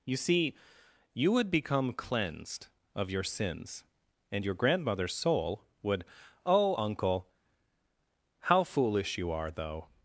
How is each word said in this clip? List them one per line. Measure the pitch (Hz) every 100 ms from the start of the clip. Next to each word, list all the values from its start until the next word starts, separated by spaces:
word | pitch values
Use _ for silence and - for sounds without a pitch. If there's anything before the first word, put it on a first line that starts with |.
You | - 131
see, | - 175 156 - - - - _ _
you | 110 156
would | 247 208
become | 165 - 139 131
cleansed | - - 120 92 78 78 - - _ _ -
of | 95
your | 95
sins, | 95 - 101 78 - - _ _ _ _ _
and | 101 98
your |
grandmother's | 92 123 185 139 95 90
soul | - 165 143 80 98 _ _
would" | 104 98 - - - _ 180
"Oh, | 196 202 185
uncle, | 107 107 95 92 - _ _ _ _ _ _ _ _ _ _ _
how | - 180
foolish | 175 143 120 104 92 -
you | 87
are, | 80 80
though. | 78 78 78 - _